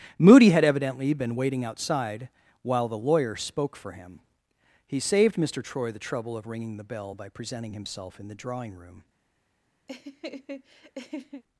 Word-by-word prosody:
Moody 220 - +11
had 165 -4 +3
evidently 140 -1 0
been 125 -5 -7
waiting 130 -1 -3
outside 125 0 -6 0.3
while 120 -1 -2
the 115 -1 -9
lawyer 135 -2 -1
spoke 145 -2 -6
for 100 - -15
him. 90 0 -21 0.6
He 135 - -6
saved 205 - +2
Mister 150 -5 -3
Troy 120 -2 -8
the 105 - -17
trouble 115 -1 -8
of 110 - -15
ringing 115 -2 -11
the 105 - -16
bell 100 -3 -12
by 100 0 -16
presenting 115 -1 -12
himself 100 -2 -13
in 100 - -16
the 105 - -16
drawing 125 -2 -11
room. 90 0 -24
120 Hz, 150 wpm, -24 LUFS, 105-135 Hz, 0.6 s, Moody